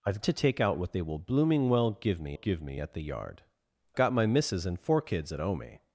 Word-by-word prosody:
"I've 100 +2 -2
to 175 - +3
take 140 -5 +2
out 100 - +3
what 90 0 -5
they 95 - -1
will 80 -2 -5
blooming 140 - +3
well 120 -2 +4
give 105 -5 -2
me 75 -1 -8
give 85 +3 -3
me 70 -1 -8
at 75 +3 -8
the 80 - -7
yard. 75 -2 -9 0.5
Got 130 -1 +4
my 115 -3 +4
missus 115 - +2
and 90 -1 -4
four 155 -1 +3
kids 80 - -5
at 75 - -6
'ome." 95 -1 -5
100 Hz, 240 wpm, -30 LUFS, 80-125 Hz, 0.5 s, well